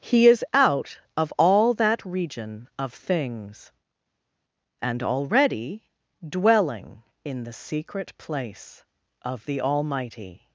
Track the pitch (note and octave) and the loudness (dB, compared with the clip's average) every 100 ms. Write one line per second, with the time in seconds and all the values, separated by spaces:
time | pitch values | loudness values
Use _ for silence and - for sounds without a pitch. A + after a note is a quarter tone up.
0 | - A#3+ A#3 A3+ - C#4 A3 C#3 - - | 2 6 8 6 2 4 4 2 -4 -16
1 | _ - D#3 - E3+ G3+ A#3 A3+ G#3+ A3+ | _ -4 -2 2 4 6 4 2 2 0
2 | F#3+ F#3 E3 - G#2+ G#2+ A#2+ - C3+ - | -4 -4 -4 -6 -8 -10 -12 -8 -8 -8
3 | - F3 C3 A#2 G2+ G#2 - _ _ _ | -2 -2 0 -6 -10 -16 -20 _ _ _
4 | _ _ _ _ _ _ _ _ A#2+ A#2+ | _ _ _ _ _ _ _ _ -6 -4
5 | A2 C3 C#3 A3+ C#4+ A#2 A#2+ G#3+ _ _ | -2 -4 0 2 2 -2 -6 -10 _ _
6 | _ _ D#3+ F#3 G3+ A3+ D#3+ A2 - A2 | _ _ -8 0 4 4 2 -4 -12 -20
7 | _ _ D3 B2+ A#2 A2+ - D3+ - G3 | _ _ -8 -6 -8 -12 -6 -6 -6 -10
8 | F#3+ - - D3 B2 F#2 - - _ _ | -10 -16 -8 -6 -6 -12 -20 -20 _ _
9 | _ _ B2 B2 - C#3 C3+ D3 D3+ C#3 | _ _ -8 -8 -6 -2 0 0 -2 -4
10 | B2 - F#2+ E2+ _ | -6 -10 -14 -14 _